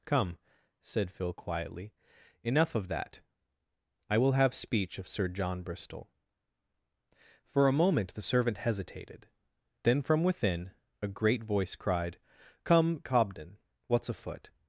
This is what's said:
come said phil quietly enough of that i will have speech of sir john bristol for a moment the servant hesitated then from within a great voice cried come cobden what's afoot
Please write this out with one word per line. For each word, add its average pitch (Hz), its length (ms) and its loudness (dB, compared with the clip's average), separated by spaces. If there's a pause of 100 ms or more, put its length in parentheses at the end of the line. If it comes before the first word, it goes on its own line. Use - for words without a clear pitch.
come 101 320 0 (440)
said 98 300 -2
phil 90 220 -4
quietly 85 600 -8 (500)
enough 143 320 0
of 98 120 -2
that - 340 -6 (880)
i 107 80 2
will 131 140 4
have 135 240 4
speech - 440 -2
of 95 100 -10
sir 95 200 -2
john 90 340 -2
bristol 82 480 -10 (1300)
for 139 240 4
a 135 40 4
moment 147 420 2
the 107 80 -8
servant 120 360 0
hesitated - 720 -4 (540)
then 131 200 4
from 156 220 2
within 92 480 -2 (300)
a 104 60 -4
great 107 360 0
voice 101 320 -2
cried 87 420 -2 (460)
come 165 360 2
cobden 101 580 0 (300)
what's 120 200 0
afoot - 420 -10 (200)